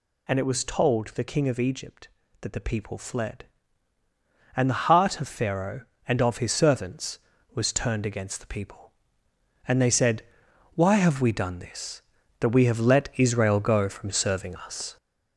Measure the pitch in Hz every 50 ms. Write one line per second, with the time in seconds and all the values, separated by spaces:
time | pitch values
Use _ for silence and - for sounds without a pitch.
0 | _ _ _ _ _ - 139 131 135 131 127 - - - - - 175 147 120 110
1 | 110 - - - 123 - - 151 143 131 117 - 123 131 131 - - - _ _
2 | - - _ _ _ _ _ _ - - - - - - 117 110 104 - 110 107
3 | - - - 127 113 107 - - - _ _ _ _ _ _ _ _ _ _ _
4 | _ _ _ _ _ _ _ _ _ _ - 131 131 131 120 110 - - 165 175
5 | 190 190 - - 135 - - - 120 101 98 95 95 98 107 123 - _ _ _
6 | _ - 123 123 127 120 117 - 123 107 - - 165 151 131 - 98 90 - -
7 | - - - - _ _ _ _ _ _ _ - 107 - - - - 127 113 107
8 | 101 107 98 101 98 101 - - - _ - 107 101 - - - - - _ _
9 | _ _ _ _ _ _ _ _ _ _ _ _ _ - 127 131 127 123 - -
10 | 131 120 110 110 - - _ _ _ _ _ _ _ _ _ 160 165 190 214 214
11 | 180 170 143 135 131 120 104 - 98 90 90 87 - - - - - - - -
12 | _ _ _ _ _ _ _ _ - 120 110 131 127 120 113 113 113 120 131 143
13 | 143 - - - 127 120 120 117 113 107 104 104 101 - 110 104 101 98 - -
14 | - 101 - - - 104 95 92 - 92 87 - - - - - - - - _
15 | _ _ _ _ _ _ _